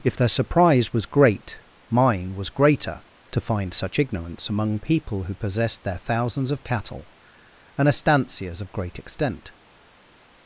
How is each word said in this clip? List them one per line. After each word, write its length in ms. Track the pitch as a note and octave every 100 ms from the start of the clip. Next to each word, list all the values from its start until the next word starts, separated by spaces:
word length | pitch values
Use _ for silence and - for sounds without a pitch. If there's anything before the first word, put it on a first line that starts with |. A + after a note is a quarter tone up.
If 140 | B2+ -
their 100 | A#2+
surprise 640 | - A2+ E3+ F3 C3 A#2
was 140 | A#2
great, 540 | - C#3+ C3 F#2+ - - - _ _
mine 420 | A#2 C3 G2 F#2
was 160 | F#2+ G2
greater, 540 | - D3 D3 - - - _ -
to 120 | B2+
find 300 | - G#2+ F#2+
such 280 | - A2+ -
ignorance 500 | C#3 F#2+ E2+ E2 -
among 300 | G#2 G#2+ G#2+
people 440 | - D#3+ - G2+
who 120 | F2
possessed 480 | G2 G#2 G2 A2+ -
their 160 | G2+ F2
thousands 520 | - A#2 A#2+ C#3 C3
of 120 | C#3+
cattle, 480 | - A2+ - C3 - _ - - - - - -
and 100 | C#3+
"estancias" 720 | - - C#3+ B2 - F#2 E2+
of 100 | G2
great 260 | - F2+ -
extent. 540 | - - C#3+ D2+ - - _ _ _ _ _ _ _ _